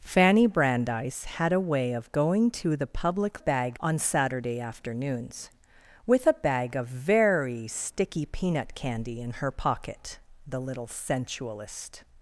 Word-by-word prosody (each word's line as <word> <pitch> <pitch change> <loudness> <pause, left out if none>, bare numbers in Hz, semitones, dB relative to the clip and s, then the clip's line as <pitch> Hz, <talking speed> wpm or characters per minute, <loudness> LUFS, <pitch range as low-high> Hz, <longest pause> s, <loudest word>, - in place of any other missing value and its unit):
Fanny 195 +5 +7
Brandeis 125 - +1
had 165 0 +2
a 185 - +4
way 140 -9 0
of 120 -1 -7
going 185 +11 +3
to 170 -8 -1
the 140 -2 -3
public 200 - -2
bag 125 -5 -1
on 160 -1 0
Saturday 125 -4 +1
afternoons 120 +2 -7 0.6
(with 250 +3 +4
a 315 - +8
bag 125 - -1
of 125 -3 -3
very 135 - +3
sticky 160 - -3
peanut 170 -3 -3
candy 120 -2 -6
in 120 0 -7
her 135 +1 -3
pocket, - - -4 0.3
the 130 - -5
little 130 -2 -7
sensualist!) 115 -4 -6
130 Hz, 140 wpm, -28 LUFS, 120-175 Hz, 0.6 s, a